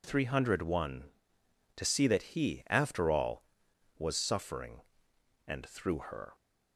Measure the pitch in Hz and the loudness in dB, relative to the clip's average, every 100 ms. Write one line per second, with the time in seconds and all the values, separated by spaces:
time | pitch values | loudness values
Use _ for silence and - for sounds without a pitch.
0 | - 139 127 135 123 90 82 85 76 64 | -2 -2 2 2 4 2 2 0 0 -6
1 | 67 _ _ _ _ _ _ - - - | -14 _ _ _ _ _ _ -6 -2 2
2 | 135 95 - 165 131 69 - 117 147 - | 4 4 2 -2 -2 -2 0 2 2 2
3 | 82 76 60 58 _ _ _ _ _ _ | 4 4 2 -4 _ _ _ _ _ _
4 | 80 - - 101 - 64 60 57 - _ | -4 -2 -2 -2 -4 -8 -8 -14 -20 _
5 | _ _ _ _ - 69 - - 95 76 | _ _ _ _ -10 -10 -10 -6 -2 -2
6 | - 55 50 - _ _ _ | -4 -12 -12 -16 _ _ _